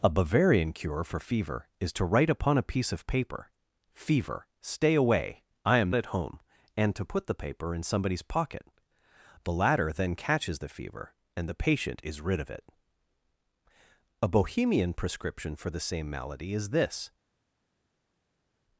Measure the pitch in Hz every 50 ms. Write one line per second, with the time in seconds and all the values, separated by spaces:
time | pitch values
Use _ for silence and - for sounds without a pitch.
0 | - 98 78 95 90 76 107 120 180 190 135 90 80 80 80 - - 80 73 78
1 | 85 - - 80 - - 120 113 95 78 65 58 - _ _ _ 95 85 - -
2 | 95 82 95 120 156 160 151 _ - 143 147 131 - - - 131 123 - - -
3 | - - - 131 120 _ - - - _ _ _ _ _ _ _ _ _ _ -
4 | - - 156 127 87 - - - - _ _ _ - - - - 156 156 160 151
5 | 131 120 113 85 58 50 - _ _ _ _ _ _ - 123 123 104 92 117 120
6 | 110 - - 95 82 - - - _ _ _ _ _ _ _ - 107 104 98 -
7 | 98 - - 196 - - 101 - - 73 67 _ 80 85 85 82 82 - - 101
8 | 95 98 92 85 - _ - 165 160 - - - - _ _ _ _ _ _ _
9 | _ _ _ _ - - - - _ 90 85 85 98 123 151 123 82 78 78 -
10 | 95 90 85 - - - 151 151 - - 82 71 - 69 - - - 50 - -
11 | - - _ _ _ _ _ 90 85 80 85 - - 160 151 - - - 64 -
12 | - 78 76 73 76 92 95 80 69 - 50 - _ - _ _ _ _ _ _
13 | _ _ _ _ _ _ _ _ _ _ _ _ _ _ _ _ _ _ _ _
14 | _ _ _ _ - 92 85 107 92 - - 240 247 247 214 123 90 87 85 -
15 | - 85 - - - 87 - - - 80 76 - - 92 78 85 - - 90 82
16 | 78 73 73 67 62 71 71 67 80 92 101 107 104 101 120 165 135 - - -
17 | - - _ _ _ _ _ _ _ _ _ _ _ _ _ _ _ _ _ _
18 | _ _ _ _ _ _ _ _ _ _ _ _ _ _ _